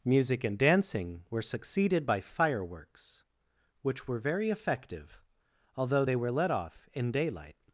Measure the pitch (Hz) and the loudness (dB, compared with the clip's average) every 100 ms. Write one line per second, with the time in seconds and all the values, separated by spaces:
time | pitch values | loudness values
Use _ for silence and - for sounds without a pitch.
0 | 123 135 131 127 113 101 139 185 196 107 | 6 4 4 0 -2 4 6 6 2 -4
1 | 87 85 - 113 - 113 - - 196 175 | -6 -10 -6 -6 -4 -6 -2 0 2 2
2 | 131 104 - - 160 120 90 85 73 - | 2 -2 -2 0 0 0 -6 -10 -16 -20
3 | - - _ _ _ _ _ _ 135 131 | -20 -20 _ _ _ _ _ _ -4 -4
4 | - 120 127 180 220 208 - 131 - 82 | -6 -4 -2 0 0 -2 -2 -4 -4 -12
5 | 73 - _ _ _ _ _ - 127 139 | -12 -20 _ _ _ _ _ -4 2 2
6 | 135 123 120 127 180 120 82 - _ 131 | 4 2 0 0 0 -2 -4 -14 _ -4
7 | 120 131 156 82 76 - _ | -2 0 -2 -6 -14 -20 _